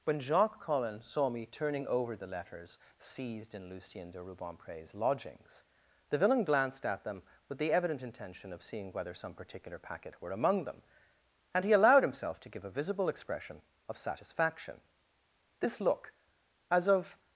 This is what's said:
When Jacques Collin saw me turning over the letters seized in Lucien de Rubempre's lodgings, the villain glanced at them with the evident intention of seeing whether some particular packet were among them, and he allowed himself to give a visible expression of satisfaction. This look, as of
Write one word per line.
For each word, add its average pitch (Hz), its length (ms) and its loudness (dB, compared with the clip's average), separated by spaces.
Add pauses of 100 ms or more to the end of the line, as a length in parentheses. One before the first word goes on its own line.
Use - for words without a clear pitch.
When 151 160 2
Jacques 170 400 2
Collin 117 440 -2
saw 143 260 0
me 120 160 -4
turning 143 400 -2
over 120 300 0
the 98 100 -10
letters 87 540 -10 (180)
seized 113 560 -8
in 95 160 -10
Lucien 92 400 -10
de 90 120 -10
Rubempre's 87 760 -10
lodgings, 110 680 -2 (460)
the 151 80 2
villain 220 260 6
glanced 135 440 2
at 98 160 -2
them 98 180 -6 (260)
with 135 120 -10
the 156 120 2
evident 165 300 2
intention 104 500 -10
of 87 120 -10
seeing 101 280 -8
whether 87 220 -4
some 87 220 -10
particular 90 420 -12
packet - 420 -12
were 87 120 -6
among 160 320 2
them, - 180 -10 (720)
and 180 100 2
he 202 80 4
allowed 226 300 10
himself 123 380 -2
to - 100 -14
give 98 160 -10
a 98 40 -6
visible 170 400 0
expression - 520 -6 (260)
of 113 100 -8
satisfaction. - 840 -4 (760)
This 240 200 0
look, - 340 2 (580)
as 180 160 6
of 190 300 4 (180)